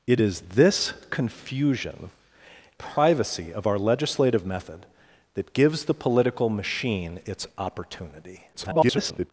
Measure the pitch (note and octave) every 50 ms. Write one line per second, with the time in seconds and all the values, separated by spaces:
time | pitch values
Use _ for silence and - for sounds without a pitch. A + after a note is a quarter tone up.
0 | _ - A#2+ A#2 A2 G2+ F#2 - - F2 F2+ A#2 D3+ F#3+ G3+ - - - - -
1 | - - - - C3 A2+ - - - - C3 C3+ C#3+ D3 C3 A2 - D#2+ - -
2 | - F2+ _ _ _ _ _ _ - - - - _ _ _ _ - - - D3
3 | D3 E3 E3+ C3+ G#2+ - - - E2+ E2 E2 G#2 G#2 A2 G2+ G2+ G2 A2 A#2+ C3
4 | - C#3+ - - C#3 B2+ A#2 G#2+ F2 F#2 F#2+ F2+ - - D#2+ E2 - _ _ _
5 | _ _ _ _ _ _ _ G2+ F#2+ - _ C3 C#3 D#3 D#3 D3+ - - - -
6 | - C3 A#2+ B2 B2 B2+ A#2 - B2 A2+ A2 G2+ G2 - - - - B2 G#2+ F#2
7 | F2 E2 F2 F2+ _ - F#2 - - - _ - G2 F#2 - - F2 _ - -
8 | F#2+ D#2+ D2 D#2 D#2+ F2+ F#2 F2+ - _ _ - - - - E3 - B2 - G#2
9 | - - - - F2+ -